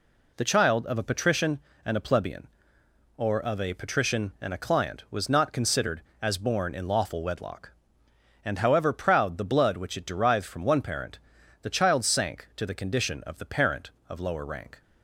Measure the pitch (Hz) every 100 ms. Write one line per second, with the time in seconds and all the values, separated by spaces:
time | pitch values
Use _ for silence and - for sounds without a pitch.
0 | _ _ _ - 123 208 170 117 120 113
1 | 104 120 175 160 160 147 _ _ - 107
2 | - 123 92 50 - _ _ _ _ _
3 | _ - 113 107 - 101 95 90 - -
4 | 131 113 101 - 98 90 - 165 80 -
5 | - 107 98 143 151 - 113 - 95 82
6 | _ _ 110 95 110 110 90 73 90 107
7 | 98 85 87 85 50 50 - _ _ _
8 | _ _ _ _ 107 98 117 143 156 -
9 | - 175 101 87 101 139 123 90 90 95
10 | 87 90 117 113 - 85 95 151 - 73
11 | 62 - _ _ - _ - - 185 147
12 | 110 - 90 - - - 95 98 95 123
13 | - 71 - 85 - - 120 69 - _
14 | _ 85 90 80 71 71 53 - _ _